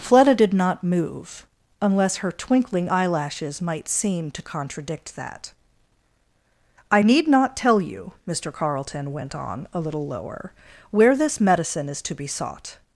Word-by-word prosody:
Fleda 265 +2 +7
did 220 -5 +4
not 185 -1 +1
move, 175 -3 -3 0.3
unless 195 -1 +2
her 185 -3 -4
twinkling 190 -3 0
eyelashes 155 -5 -2
might 165 -3 -5
seem 175 -8 -1
to 175 - -10
contradict 155 0 -9
that. - - -12 1.4
"I 210 0 +6
need 260 +10 +5
not 265 -2 +4
tell 230 -5 +4
you," 185 +1 -10
Mister 165 -2 -4
Carleton 140 -1 -5
went 150 0 -9
on - - -9
a 175 - -3
little 155 -2 -5
lower, - - -10 0.4
"where 230 +5 +6
this 305 -4 0
medicine 170 -6 +2
is 140 - -7
to - - -5
be 140 - -10
sought." - - -8
180 Hz, 150 wpm, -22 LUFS, 155-215 Hz, 1.4 s, Fleda